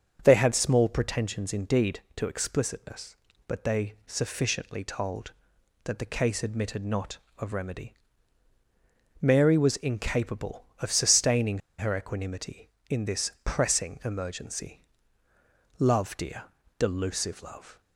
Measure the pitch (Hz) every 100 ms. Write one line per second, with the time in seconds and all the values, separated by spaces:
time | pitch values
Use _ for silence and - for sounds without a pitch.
0 | _ - - 117 127 - - 123 113 -
1 | - - 110 - 98 104 92 127 104 92
2 | _ - 104 - - - - - - -
3 | - - _ _ - 110 113 110 104 -
4 | - - 120 - 123 - - 101 98 -
5 | 98 101 - - _ _ _ _ - 107
6 | 113 - 120 104 113 110 104 104 101 104
7 | 92 - _ - 104 104 92 90 98 _
8 | _ _ _ _ _ _ _ _ _ _
9 | _ - 135 131 151 160 143 - 143 113
10 | - 123 117 101 101 - _ _ - -
11 | 110 - 135 120 113 98 _ - 110 95
12 | - 101 95 92 - - - _ _ 127
13 | 104 95 - _ - - 123 - 87 98
14 | 120 98 90 - - - 98 - _ _
15 | _ _ _ _ _ _ _ _ 127 117
16 | 95 - 80 - - _ _ _ 110 92
17 | 95 - 95 - - - - - _